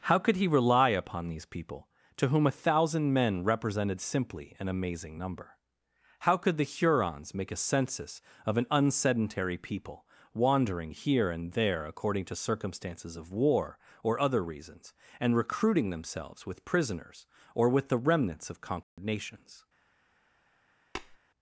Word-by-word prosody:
How 165 Hz, -, +6 dB
could 195 Hz, +2 st, +2 dB
he 195 Hz, 0 st, +3 dB
rely 130 Hz, -4 st, +6 dB
upon 85 Hz, -2 st, -2 dB
these 80 Hz, -2 st, -9 dB
people, -, -, -12 dB, 0.3 s
to 140 Hz, -, +2 dB
whom 150 Hz, +2 st, +4 dB
a 135 Hz, -, +1 dB
thousand 160 Hz, -2 st, +3 dB
men 115 Hz, -9 st, +2 dB
represented 105 Hz, -3 st, 0 dB
simply 115 Hz, -, -4 dB
an 95 Hz, -, -6 dB
amazing 85 Hz, -4 st, -5 dB
number? 90 Hz, -1 st, -10 dB, 0.6 s
How 175 Hz, +2 st, +5 dB
could 180 Hz, -2 st, +1 dB
the 145 Hz, -2 st, 0 dB
Hurons 95 Hz, -, +1 dB
make 95 Hz, 0 st, -5 dB
a -, -, -6 dB
census 130 Hz, -1 st, -1 dB, 0.3 s
of 110 Hz, +1 st, 0 dB
an 120 Hz, -, +2 dB
unsedentary 125 Hz, -10 st, +2 dB
people, -, -, -10 dB, 0.3 s
wandering 115 Hz, -, +2 dB
here 130 Hz, -11 st, +1 dB
and 85 Hz, +1 st, -7 dB
there 95 Hz, -7 st, 0 dB
according 95 Hz, +3 st, -3 dB
to -, -, -8 dB
circumstances 85 Hz, -2 st, -5 dB
of 85 Hz, +3 st, -14 dB
war 135 Hz, +8 st, +2 dB, 0.3 s
or 115 Hz, +4 st, +1 dB
other 135 Hz, -8 st, +3 dB
reasons, 80 Hz, -2 st, -13 dB, 0.3 s
and 120 Hz, -1 st, +2 dB
recruiting 115 Hz, -, +2 dB
themselves 80 Hz, -2 st, -9 dB
with -, -, -10 dB
prisoners -, -, -2 dB, 0.3 s
or 120 Hz, +1 st, +4 dB
with 135 Hz, +2 st, +2 dB
the 125 Hz, -, +2 dB
remnants 130 Hz, -, +1 dB
of -, -, -12 dB
conquered 85 Hz, -, -9 dB
nations? 105 Hz, -1 st, -7 dB
115 Hz, 145 wpm, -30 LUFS, 90-140 Hz, 0.6 s, How